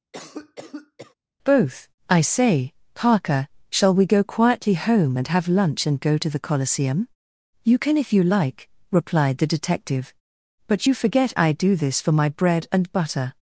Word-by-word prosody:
"Both. 260 Hz, -, +1 dB, 0.2 s
I 180 Hz, -3 st, +4 dB
say, 155 Hz, -, +1 dB, 0.2 s
Parker, 185 Hz, -, +1 dB, 0.2 s
shall 190 Hz, -2 st, +3 dB
we 195 Hz, +1 st, +5 dB
go 200 Hz, +2 st, +3 dB
quietly 225 Hz, -1 st, +1 dB
home 170 Hz, -, +1 dB
and 125 Hz, -, -3 dB
have 180 Hz, +1 st, -1 dB
lunch 175 Hz, -5 st, +1 dB
and 145 Hz, -3 st, -1 dB
go 150 Hz, +2 st, 0 dB
to 165 Hz, +1 st, -3 dB
the 150 Hz, -1 st, -5 dB
Coliseum?" 140 Hz, -, -2 dB, 0.6 s
"You 240 Hz, +2 st, +4 dB
can 300 Hz, +4 st, 0 dB
if 260 Hz, -7 st, -3 dB
you 195 Hz, -3 st, +5 dB
like," 175 Hz, -7 st, -1 dB, 0.2 s
replied 155 Hz, -7 st, 0 dB
the 160 Hz, -, +1 dB
detective; 150 Hz, -5 st, -4 dB, 0.5 s
"but 210 Hz, +3 st, 0 dB
you 270 Hz, -, +4 dB
forget 255 Hz, +1 st, 0 dB
I 160 Hz, -2 st, +3 dB
do 190 Hz, +6 st, +1 dB
this 140 Hz, -5 st, -1 dB
for 165 Hz, -, -1 dB
my 150 Hz, -1 st, +2 dB
bread 170 Hz, +2 st, 0 dB
and 185 Hz, -1 st, 0 dB
butter." 150 Hz, -8 st, -4 dB
175 Hz, 160 wpm, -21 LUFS, 150-205 Hz, 0.6 s, we